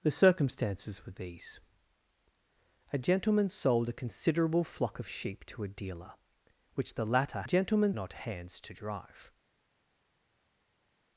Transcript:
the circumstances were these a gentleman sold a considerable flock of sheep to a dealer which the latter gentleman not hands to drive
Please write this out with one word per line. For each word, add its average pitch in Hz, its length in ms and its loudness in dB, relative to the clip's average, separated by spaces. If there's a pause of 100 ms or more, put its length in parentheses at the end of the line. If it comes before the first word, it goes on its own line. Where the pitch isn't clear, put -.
the 160 60 4
circumstances 131 960 2
were - 60 -10
these 90 480 -10 (1300)
a 139 60 -2
gentleman 196 520 2
sold 120 380 2
a 120 60 -4
considerable 165 680 2
flock - 340 -4
of - 100 -8
sheep - 380 -8
to - 180 -8
a 101 40 -2
dealer 92 460 -8 (600)
which - 220 -2
the 117 100 -2
latter 117 380 0
gentleman 196 520 2
not 101 180 -6
hands 90 500 -8
to - 120 -14
drive - 580 -8 (1900)